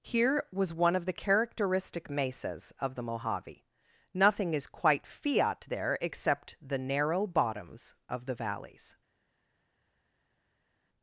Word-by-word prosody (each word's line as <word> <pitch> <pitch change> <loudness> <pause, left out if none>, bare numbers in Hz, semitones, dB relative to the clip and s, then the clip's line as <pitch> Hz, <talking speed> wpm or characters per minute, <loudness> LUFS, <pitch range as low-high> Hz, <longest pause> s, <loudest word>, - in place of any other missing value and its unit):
Here 255 +5 +3
was 190 -2 0
one 170 +1 +4
of 185 -2 -1
the 185 - -1
characteristic 195 -5 +1
mesas 130 - -2
of 135 -1 -3
the 125 - -5
Mojave; 115 0 -5 0.5
nothing 195 -3 +5
is 140 -2 +2
quite 155 -4 +2
fiat 290 -1 0
there - - -1
except - - 0
the 140 -3 -3
narrow 145 +9 +1
bottoms 110 - -1 0.2
of 125 0 -5
the 130 - -2
valleys. 110 -4 -6
160 Hz, 120 wpm, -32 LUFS, 130-195 Hz, 0.5 s, nothing